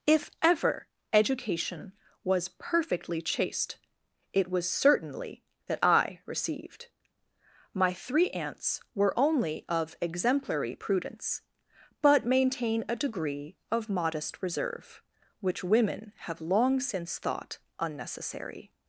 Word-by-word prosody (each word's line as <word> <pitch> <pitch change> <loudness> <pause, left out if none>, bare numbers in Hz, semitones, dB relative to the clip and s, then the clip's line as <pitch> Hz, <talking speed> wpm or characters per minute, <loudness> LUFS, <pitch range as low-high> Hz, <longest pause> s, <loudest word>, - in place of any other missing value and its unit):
If 305 -1 +5
ever 330 0 +3 0.3
education 205 - +1 0.3
was 185 -1 +1
perfectly 245 - -1
chaste, 165 - -1 0.6
it 190 -2 +2
was 180 -1 0
certainly 295 - +2 0.2
that - - -2
I - - +5
received; 480 - -5 0.9
my 185 -2 +3
three 305 - +2
aunts - - -2
were 200 -1 +3
only 255 - +2
of 165 -1 -1
exemplary 175 - 0
prudence, 190 -2 -2 0.6
but 290 -4 +7
maintain 250 -3 +2
a 235 - 0
degree 160 - -3
of 225 -1 -1
modest 165 -4 -2
reserve 480 - -4 0.4
which 185 -2 -2
women 215 +1 +2
have 165 -1 -8
long 235 +11 +3
since 190 -10 -3
thought - - -4 0.2
unnecessary. 160 -3 -6
200 Hz, 110 wpm, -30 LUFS, 175-265 Hz, 0.9 s, but